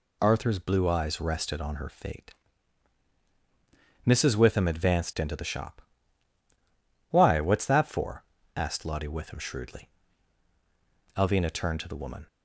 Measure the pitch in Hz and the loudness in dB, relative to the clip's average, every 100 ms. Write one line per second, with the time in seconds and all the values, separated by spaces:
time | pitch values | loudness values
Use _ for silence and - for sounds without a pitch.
0 | _ _ 104 113 120 95 - 95 90 85 | _ _ 2 4 0 -4 0 0 2 0
1 | 78 - 82 78 - 78 76 71 67 - | -2 -4 -4 -4 -6 -6 -6 -6 -8 -10
2 | - - - _ _ _ _ _ _ _ | -12 -12 -16 _ _ _ _ _ _ _
3 | _ _ _ _ _ _ _ _ _ _ | _ _ _ _ _ _ _ _ _ _
4 | 117 123 147 107 113 107 87 80 92 87 | 2 4 4 6 4 4 0 2 2 2
5 | 80 - 76 80 - - - - _ _ | 0 -4 -4 -6 -6 -8 -10 -16 _ _
6 | _ _ _ _ _ _ _ _ _ _ | _ _ _ _ _ _ _ _ _ _
7 | _ 170 160 78 80 107 - 139 151 - | _ 4 6 4 2 0 4 2 2 -4
8 | 90 95 _ _ _ - 80 - 82 76 | -6 -10 _ _ _ -6 -6 -4 -6 -6
9 | 73 78 - 73 - 67 62 - - _ | -6 -8 -8 -10 -10 -10 -10 -14 -18 _
10 | _ _ _ _ _ _ _ _ _ _ | _ _ _ _ _ _ _ _ _ _
11 | _ - 95 98 85 - 87 82 87 76 | _ 0 2 2 0 -2 -4 -4 -6 -10
12 | 67 62 78 _ | -10 -12 -18 _